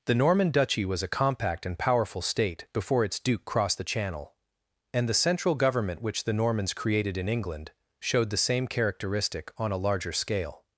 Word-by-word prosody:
The 120 - +3
Norman 175 +9 +5
duchy 135 -7 +2
was 95 -1 -2
a - - -2
compact 120 -8 -1
and 90 -1 -5
powerful 110 -6 +1
state 95 -4 -1
before 110 +2 +1
its 95 - -3
duke 120 -8 -1
crossed - - +1
the - - -7
Channel, 90 -9 -4 0.6
and 120 -1 +1
the 115 - 0
central 175 - +3
government 125 -9 +1
which 110 -2 -2
the 115 - -1
Normans 110 -3 +1
created 105 -3 -1
in 95 0 -3
England 90 -10 -4 0.3
showed 115 -4 +1
the 105 - -3
same 125 +3 +2
characteristic 105 -3 -2
on 110 -3 -2
a - - -1
larger 100 -1 -1
scale. - - -2
110 Hz, 185 wpm, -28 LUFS, 95-125 Hz, 0.6 s, Norman